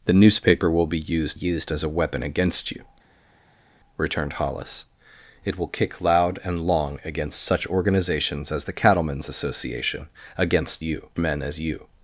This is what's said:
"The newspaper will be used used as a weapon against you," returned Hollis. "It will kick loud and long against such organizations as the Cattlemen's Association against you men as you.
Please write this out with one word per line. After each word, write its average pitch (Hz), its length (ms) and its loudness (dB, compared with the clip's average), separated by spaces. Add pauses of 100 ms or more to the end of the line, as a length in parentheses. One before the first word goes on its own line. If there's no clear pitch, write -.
"The - 80 4
newspaper 95 560 6
will 82 180 2
be 82 120 -4
used 80 400 -4
used 87 380 -4
as 76 140 -2
a 78 60 -2
weapon 78 320 -2
against 85 500 0
you," - 120 -12 (1160)
returned 78 340 -2
Hollis. - 540 -6 (580)
"It 92 140 -4
will 85 80 -2
kick - 340 -4
loud 87 420 2
and 87 180 -4
long 76 440 0
against 76 380 -2
such - 240 0
organizations 90 840 0
as 73 140 -2
the - 80 -6
Cattlemen's 80 560 2
Association - 760 -4 (320)
against 87 460 0
you 80 380 -6
men 78 240 -2
as 69 160 -6
you. 76 300 -6 (160)